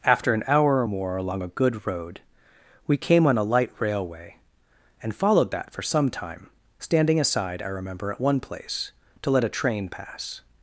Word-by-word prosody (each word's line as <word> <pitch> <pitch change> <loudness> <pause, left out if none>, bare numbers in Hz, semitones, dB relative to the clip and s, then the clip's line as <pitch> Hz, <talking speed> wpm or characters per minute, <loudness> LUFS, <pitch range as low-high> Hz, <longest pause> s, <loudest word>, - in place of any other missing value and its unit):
After 125 -1 +4
an 110 - -1
hour 145 -1 +5
or 120 - 0
more 95 -3 -3
along 95 0 -4
a 90 - -5
good 115 +2 0
road 85 -2 -6 0.7
we 145 - +4
came 170 +1 +5
on 130 -4 +5
a 105 - +2
light 125 +4 +2
railway 90 -6 -4 0.7
and 110 -1 -5
followed 205 +3 +4
that - - -6
for - - -9
some 150 -4 +2
time, - - -10 0.3
standing 160 -1 +3
aside, 95 -11 0
I - - -6
remember, 95 +1 -6
at - - -9
one 140 +1 +2
place, - - -6 0.3
to - - -3
let 130 -2 +4
a 115 - +1
train 105 -8 -2
pass. - - -10
110 Hz, 185 wpm, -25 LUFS, 95-140 Hz, 0.7 s, hour